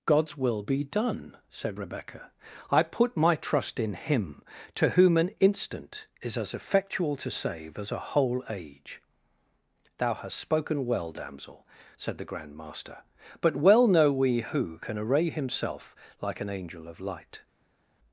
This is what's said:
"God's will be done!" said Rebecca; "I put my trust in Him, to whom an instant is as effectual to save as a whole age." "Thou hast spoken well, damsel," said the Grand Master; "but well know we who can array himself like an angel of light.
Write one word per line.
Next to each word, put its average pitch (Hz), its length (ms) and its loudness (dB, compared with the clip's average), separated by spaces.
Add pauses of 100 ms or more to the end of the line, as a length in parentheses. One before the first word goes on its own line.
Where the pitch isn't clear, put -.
"God's 156 280 4
will 120 280 0
be 135 200 0
done!" 139 540 -4 (100)
said 101 320 -6
Rebecca; - 540 -10 (400)
"I 151 120 6
put - 340 0
my 160 180 4
trust - 460 -2
in 107 140 -2
Him, 101 480 -2 (320)
to 143 160 4
whom 175 260 8
an 170 140 2 (100)
instant - 680 0 (140)
is 117 160 -6
as 110 180 -4
effectual 160 640 0
to - 120 -6
save 80 480 -6
as 104 140 -8
a 98 220 -8
whole 127 360 2
age." 82 520 -10 (960)
"Thou 120 180 -2
hast - 240 -10
spoken 156 460 -2
well, 95 260 -2
damsel," 71 560 -14 (300)
said 90 220 -8
the 92 100 -8
Grand 78 260 -8
Master; 78 440 -14 (420)
"but 151 160 2
well 208 300 8
know 156 260 6
we 131 280 2
who 98 360 -4
can 107 220 -6
array 139 320 0
himself 120 640 -6 (260)
like 101 200 -4
an 101 80 -4
angel 87 380 -8
of 87 140 -14
light. 92 400 -8 (720)